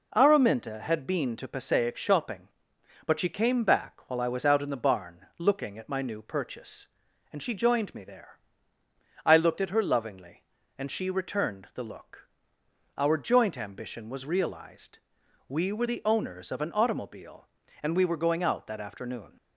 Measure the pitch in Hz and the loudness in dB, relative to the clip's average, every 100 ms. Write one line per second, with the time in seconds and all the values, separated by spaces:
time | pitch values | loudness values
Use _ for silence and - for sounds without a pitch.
0 | _ 214 285 302 247 127 110 107 107 165 | _ 4 6 8 6 4 -2 -8 -2 -2
1 | 135 180 131 113 131 135 - 143 120 - | 0 0 0 -2 -6 -2 2 2 2 -2
2 | - 185 - 92 95 _ _ _ _ - | 2 2 2 -12 -14 _ _ _ _ -10
3 | - 160 175 - 233 254 190 120 - - | -2 0 0 0 0 2 4 2 2 -18
4 | - 123 123 123 147 143 143 135 135 113 | -6 -2 -2 0 2 2 2 0 2 0
5 | 90 87 - - 170 196 110 101 - 135 | -2 -18 -20 0 0 0 -6 -8 -6 -4
6 | 135 107 - 147 127 - - - - _ | -4 -6 -4 -4 -4 -8 -8 -8 -10 _
7 | _ _ _ 147 - 208 233 240 202 107 | _ _ _ -8 -6 0 0 0 -4 -10
8 | 95 95 - - _ _ _ _ _ _ | -14 -16 -18 -20 _ _ _ _ _ _
9 | _ - 151 160 165 - 160 208 190 123 | _ -4 6 6 6 0 -2 -2 2 0
10 | 107 95 87 - _ _ _ - 135 - | 0 -12 -18 -20 _ _ _ -10 -4 -2
11 | 185 185 185 202 143 98 92 - 113 95 | -2 -4 -4 -2 -2 -4 -12 -10 -8 -10
12 | - - _ _ _ _ _ _ _ - | -16 -20 _ _ _ _ _ _ _ -2
13 | 143 156 - 247 220 131 104 98 107 - | 2 2 4 4 4 -2 -10 -8 -10 -8
14 | 110 131 131 185 143 82 85 90 - - | -8 -8 -2 0 0 -4 -14 -12 -12 -12
15 | _ _ _ _ _ 143 185 214 240 240 | _ _ _ _ _ -2 -2 -2 -2 -2
16 | 214 220 123 87 - 131 156 208 233 160 | 0 0 0 -6 -6 -4 -2 0 0 0
17 | 101 101 82 - _ _ _ - 156 170 | -6 -10 -14 -18 _ _ _ -6 -2 2
18 | 180 160 165 165 175 101 - 107 101 - | 2 2 2 2 0 -2 -4 -8 -8 -8
19 | 123 123 85 _ _ | -8 -8 -10 _ _